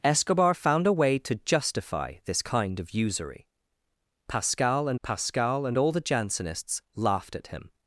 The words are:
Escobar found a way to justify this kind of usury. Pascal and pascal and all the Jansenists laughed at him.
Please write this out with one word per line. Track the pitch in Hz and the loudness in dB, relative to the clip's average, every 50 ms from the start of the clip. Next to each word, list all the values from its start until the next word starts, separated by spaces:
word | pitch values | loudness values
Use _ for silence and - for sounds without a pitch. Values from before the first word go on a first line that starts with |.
| - | 4
Escobar | 143 151 - - - 185 175 180 175 175 | 4 2 2 2 2 4 4 4 4 2
found | - - 160 147 160 180 | 2 2 2 2 4 4
a | 202 202 | 2 4
way | 160 147 135 135 135 | 4 4 4 4 0
to | _ - 127 | _ -2 -4
justify | 107 _ - 165 151 - - - 113 - - - 78 67 62 71 - _ | -4 _ 0 0 2 2 0 -4 -4 -4 -4 -4 -4 -4 -6 -8 -10 _
this | - 92 - | -4 -4 -4
kind | - - - 120 104 95 95 90 | -2 0 0 0 0 0 -2 -6
of | 90 - | -6 -4
usury. | - 110 110 107 92 - 82 71 62 - - _ _ _ _ _ _ _ _ _ _ _ _ _ _ _ _ | -2 0 0 0 0 -4 -6 -8 -10 -14 -20 _ _ _ _ _ _ _ _ _ _ _ _ _ _ _ _
Pascal | - - 113 - - - - 135 123 131 143 147 | -4 -4 -2 0 0 0 2 2 2 2 2 0
and | 143 127 120 | 0 -2 -2
pascal | - - 110 - - - - 131 120 120 131 139 143 | -2 -4 -4 -4 -4 -4 -2 0 0 0 0 0 -2
and | 127 120 | 0 2
all | 131 139 156 | 2 2 2
the | 160 175 | 2 0
Jansenists | - - 147 120 107 98 - - 95 82 82 - - - - - _ _ _ | -2 0 0 0 0 -2 -4 -4 -4 -6 -6 -8 -8 -8 -8 -8 _ _ _
laughed | 101 110 107 98 92 - - - | 0 2 2 2 0 -2 -8 -12
at | - - - | -12 -12 -12
him. | - 73 - - _ _ _ | -14 -14 -14 -16 _ _ _